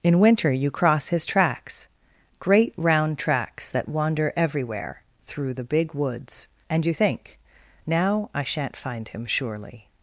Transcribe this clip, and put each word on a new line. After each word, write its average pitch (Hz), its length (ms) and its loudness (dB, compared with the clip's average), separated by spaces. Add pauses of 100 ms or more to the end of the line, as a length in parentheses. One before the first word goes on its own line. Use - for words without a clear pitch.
In 175 160 6
winter 214 320 6
you 135 200 0
cross 151 380 2
his 170 180 0
tracks, - 600 0 (520)
great 214 360 4
round 156 440 2
tracks - 500 -2
that - 180 -2
wander 156 480 -2
everywhere 139 680 -4 (240)
through 135 260 -4
the 123 100 -6
big 156 300 0
woods, 135 540 -4 (200)
and 160 180 0
you 165 80 0
think: - 460 -2 (480)
Now 190 480 0
I 143 120 -4
shan't - 320 -4
find 117 320 -8
him 117 160 -8
surely. 107 640 -6 (140)